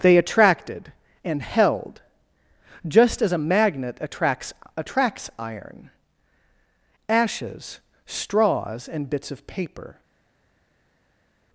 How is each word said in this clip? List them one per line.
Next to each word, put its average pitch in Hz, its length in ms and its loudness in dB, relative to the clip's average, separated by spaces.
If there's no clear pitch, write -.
They 180 160 8
attracted 175 720 2
and 151 180 -2
held 156 580 0
(just 226 340 4
as 180 120 2
a 165 40 0
magnet 156 640 0
attracts - 540 -4
attracts - 520 -2
iron) 113 500 -12
ashes, - 720 -2
straws 127 840 0
and 151 220 -6
bits 143 220 -6
of - 160 -14
paper. - 480 -10